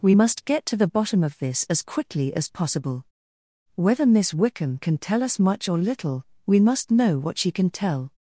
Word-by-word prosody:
"We 195 Hz, -1 st, +6 dB
must 225 Hz, +4 st, +4 dB
get 295 Hz, +2 st, -1 dB
to 230 Hz, -, -1 dB
the 210 Hz, -2 st, +3 dB
bottom 210 Hz, 0 st, +1 dB
of 150 Hz, -1 st, -4 dB
this 130 Hz, -2 st, -2 dB
as 165 Hz, -3 st, +1 dB
quickly 150 Hz, -, -4 dB
as 155 Hz, -3 st, -2 dB
possible 140 Hz, -7 st, -4 dB, 0.7 s
whether 235 Hz, -, +2 dB
Miss 205 Hz, -7 st, +4 dB
Wickham 160 Hz, -, -1 dB
can 160 Hz, +1 st, -1 dB
tell 215 Hz, -, -1 dB
us 255 Hz, -4 st, -2 dB
much 195 Hz, +1 st, +1 dB
or 175 Hz, -2 st, 0 dB
little, 170 Hz, -, -3 dB, 0.2 s
we 200 Hz, 0 st, +5 dB
must 245 Hz, +3 st, +2 dB
know 230 Hz, -, +4 dB
what 160 Hz, +5 st, -6 dB
she 180 Hz, -2 st, +1 dB
can 185 Hz, +1 st, 0 dB
tell. 150 Hz, -9 st, -4 dB
190 Hz, 205 wpm, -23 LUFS, 155-220 Hz, 0.7 s, We